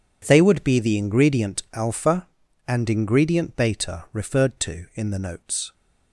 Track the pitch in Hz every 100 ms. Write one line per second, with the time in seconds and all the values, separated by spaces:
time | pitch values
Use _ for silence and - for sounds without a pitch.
0 | _ _ - 147 185 156 135 127 110 104
1 | 101 113 147 135 101 87 - 113 113 -
2 | 156 180 - _ _ _ - 123 113 110
3 | 107 127 156 170 165 - 117 101 - 87
4 | - 110 - 135 135 - - 82 87 -
5 | 107 95 92 85 - - - _ _ _
6 | _